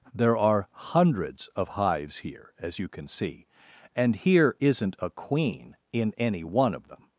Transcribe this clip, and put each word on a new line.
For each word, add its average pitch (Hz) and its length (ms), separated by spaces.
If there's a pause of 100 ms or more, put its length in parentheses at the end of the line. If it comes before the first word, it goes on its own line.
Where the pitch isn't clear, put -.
(120)
There 117 240
are 107 340
hundreds 135 840
of 95 140
hives 80 500
here, 58 400
as 87 200
you 92 80
can 73 200
see; - 400 (480)
and 123 200
here 165 440
isn't 120 400
a 90 100
queen - 680 (160)
in 110 260
any 104 260
one 104 300
of 69 140
them." - 180 (120)